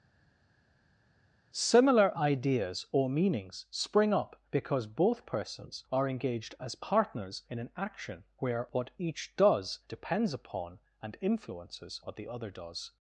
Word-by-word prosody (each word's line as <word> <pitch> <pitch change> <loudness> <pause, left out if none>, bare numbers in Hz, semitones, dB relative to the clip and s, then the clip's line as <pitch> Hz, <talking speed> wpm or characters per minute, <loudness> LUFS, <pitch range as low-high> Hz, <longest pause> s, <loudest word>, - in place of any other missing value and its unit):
Similar 235 -6 +7
ideas 135 - +1
or 135 -2 +3
meanings 150 - 0
spring 210 0 +3
up 195 - 0
because 135 -4 0
both 195 - +1
persons - - -7
are 135 +1 +2
engaged 125 -3 -3
as 130 -2 -7
partners 200 - 0
in 120 - -6
an 120 +3 -7
action 195 +2 -7 0.2
where 120 -2 -2
what 125 0 -2
each 165 -5 -6
does 190 - +4
depends - - -1
upon 85 +1 -8 0.2
and 110 -1 -10
influences 190 - -4
what - - -11
the - - -10
other 115 -3 -8
does. 85 -3 -10
135 Hz, 130 wpm, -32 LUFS, -, 0.2 s, Similar